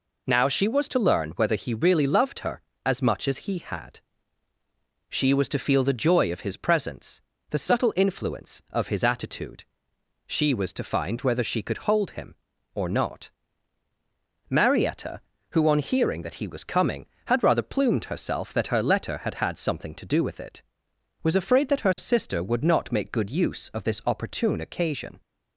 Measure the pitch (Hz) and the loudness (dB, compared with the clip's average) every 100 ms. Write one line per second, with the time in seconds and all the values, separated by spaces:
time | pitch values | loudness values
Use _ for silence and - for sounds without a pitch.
0 | _ _ - 123 135 - 202 269 294 254 | _ _ 0 4 4 2 2 2 0 2
1 | 190 92 78 85 107 110 - 113 170 175 | 4 2 0 0 0 0 -2 0 2 4
2 | 139 190 262 - 85 64 _ _ 131 131 | 4 2 2 -2 -6 -8 _ _ -2 2
3 | 123 101 - 131 - 185 - 87 60 - | 2 2 -2 -2 -4 -6 -6 -10 -10 -20
4 | _ _ _ _ _ _ _ _ _ _ | _ _ _ _ _ _ _ _ _ _
5 | _ - 135 139 131 113 - 135 131 127 | _ 0 2 4 2 0 2 2 2 2
6 | 156 175 101 87 107 - - 165 - 67 | 2 4 2 -2 -6 -4 0 0 0 -8
7 | - - _ _ _ 151 - 233 240 - | -12 -12 _ _ _ -4 2 2 2 2
8 | 196 - 98 67 - - _ - 107 98 | 0 0 -4 -4 -8 -12 _ -4 -2 2
9 | 120 123 - - 71 57 - _ _ _ | 2 0 -6 -8 -10 -10 -20 _ _ _
10 | _ _ - - 151 110 95 - 113 92 | _ _ -8 0 0 2 0 -2 -2 -2
11 | 78 117 131 120 117 117 - 113 - 214 | -2 -2 0 0 0 -2 -4 -4 0 0
12 | 202 - - - _ _ _ 107 90 110 | 0 -6 -12 -18 _ _ _ -4 -2 0
13 | 107 - - _ _ _ _ _ _ _ | -2 -6 -16 _ _ _ _ _ _ _
14 | _ _ _ _ _ 135 220 269 95 - | _ _ _ _ _ 2 4 4 0 -2
15 | - 55 _ _ _ 165 156 151 - 262 | -10 -10 _ _ _ 2 4 2 2 0
16 | 180 82 85 - 101 - - 180 156 69 | 2 -2 -8 -6 -8 -6 -2 0 0 -2
17 | - _ - 247 180 120 - - 277 143 | -12 _ -2 2 4 2 0 0 2 2
18 | - 78 - 73 95 - - 117 117 196 | 0 -4 -2 -2 -2 -2 0 0 2 0
19 | - 78 113 - 95 85 - 85 85 - | 0 -4 -6 -2 -4 0 -2 -2 -8 -12
20 | 95 160 120 - 57 - _ _ _ _ | -2 0 0 -6 -14 -14 _ _ _ _
21 | _ _ 160 175 - 254 285 277 196 180 | _ _ 0 0 4 2 4 2 2 0
22 | - 233 - 87 95 117 151 156 - - | 2 0 0 -4 -2 0 2 2 2 -2
23 | - 117 101 143 151 - - 107 110 107 | 0 -2 -2 0 0 -2 -6 -4 -2 -2
24 | - 110 - - 226 98 - - 170 143 | -2 -2 -4 0 0 0 -4 -4 -2 -2
25 | - - _ _ _ | -8 -14 _ _ _